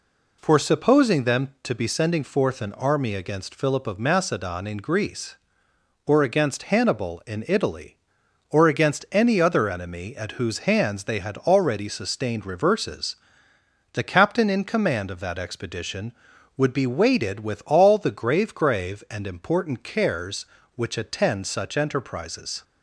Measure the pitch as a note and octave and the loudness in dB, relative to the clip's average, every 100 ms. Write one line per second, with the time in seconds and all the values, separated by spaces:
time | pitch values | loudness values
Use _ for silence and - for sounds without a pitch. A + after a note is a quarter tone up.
0 | _ _ _ _ - D3+ - D#3 - C#4 | _ _ _ _ 4 4 4 2 6 6
1 | B3 D#3+ A#2+ B2 C3+ _ - A2+ A#2 - | 6 2 4 2 0 _ -8 -4 -2 0
2 | D#3+ E3+ C3+ C#3+ C3 - G#2 G2+ C3 D3+ | 0 0 0 2 2 0 -8 -4 0 0
3 | B2 G2 F2+ G2 - - C3+ C3 B2+ F#2 | 0 -4 -6 -8 -10 -4 -2 0 -4 -4
4 | B2 F#3 - A2 F#2+ F2 G2+ G#2 A#2+ F3+ | 0 0 0 -6 -6 -6 -6 -8 -4 -2
5 | F#3 - - - _ _ _ _ _ _ | -2 -8 -16 -18 _ _ _ _ _ _
6 | - D3+ C#3 D3+ D3 - - G#3 B3 G#2+ | 2 4 4 2 0 -2 0 2 2 0
7 | F#2 E2+ - G#2+ A2 G3 C3+ D#2+ D#2 _ | -4 -8 -8 -8 -2 0 0 -4 -16 _
8 | _ _ _ _ _ D3+ D#3+ C#3+ D3+ - | _ _ _ _ _ 6 6 6 0 0
9 | - G3 A#3+ G#3 E3+ E3+ G#2 F2+ F2 F2 | -2 2 4 4 4 2 0 -2 -8 -10
10 | F#2 - G#2+ - A#2+ G#2+ - G#3+ B2+ G2+ | -10 -10 -10 -2 -2 -2 0 2 0 -2
11 | - A2 G2 G2+ - G3 E3+ G#2 G2+ - | -4 -6 -6 -4 2 4 4 -2 -6 -8
12 | G2 - B2+ A2+ F#2+ F2+ D#3+ A3 - D2+ | -8 -4 -4 -4 -6 -2 0 0 -4 -8
13 | - - _ _ _ _ _ _ _ - | -10 -10 _ _ _ _ _ _ _ -6
14 | - F3+ G#3 - G#3+ G3 G3 A3+ G3 A#2 | 2 4 4 4 0 0 -2 0 0 0
15 | G2 F2 F#2 E2+ F2+ - F2+ F2+ E2 G2 | -4 -6 -6 -6 -8 -8 -10 -8 -8 -8
16 | A2+ _ _ - _ - C3 C3+ C3 B2+ | -10 _ _ -20 _ 0 0 2 -2 2
17 | A#3 B3+ G#2 G2 G#2+ G#2 - D#3 G3 G#3 | 2 2 -2 -4 -6 -8 2 6 8 6
18 | D3+ G#2+ A2+ D#3 A3 - D3+ G#2+ F2+ G2+ | 0 -2 0 0 -2 0 0 0 -4 -8
19 | - G#2+ G2+ F2 - E3+ F3+ A#2+ - - | -10 -8 -8 -10 -2 -2 0 -8 -4 -2
20 | F3+ E2+ F2+ G2 - _ _ - A#2 - | 0 -2 -8 -10 -14 _ _ -6 -4 -4
21 | G#2+ - F#3+ G#2 F#2 - G2 D3 D3+ C#3+ | -8 0 0 0 -4 -6 -4 -2 -2 -4
22 | - F2 E2+ - - - _ _ | -6 -10 -10 -12 -10 -12 _ _